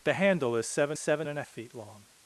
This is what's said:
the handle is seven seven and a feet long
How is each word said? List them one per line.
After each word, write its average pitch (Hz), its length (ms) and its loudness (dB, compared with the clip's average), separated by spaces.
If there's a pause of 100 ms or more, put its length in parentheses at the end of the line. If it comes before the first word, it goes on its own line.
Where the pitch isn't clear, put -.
the 147 100 2
handle 151 420 2
is 113 120 0
seven 147 300 0
seven 151 280 0
and 147 120 -6
a 135 80 -6
feet 117 280 -14
long 104 320 -14 (200)